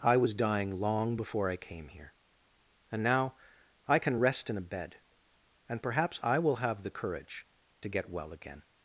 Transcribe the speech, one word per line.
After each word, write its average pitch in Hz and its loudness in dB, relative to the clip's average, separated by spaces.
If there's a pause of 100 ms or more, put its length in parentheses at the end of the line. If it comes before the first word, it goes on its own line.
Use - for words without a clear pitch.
I 123 6
was 113 4
dying 101 0
long 110 2
before 104 -2
I 90 -2
came 82 -12
here, 76 -18 (760)
and 110 -2
now 131 2 (520)
I 147 6
can 123 2
rest 127 2
in 107 -2
a 95 -4
bed, 87 -8 (720)
and 117 -4
perhaps 135 -2
I 123 2
will 156 2
have 113 -2
the 95 -4
courage - -6 (340)
to 107 -8
get 95 -2
well 80 -6
again." 76 -14 (240)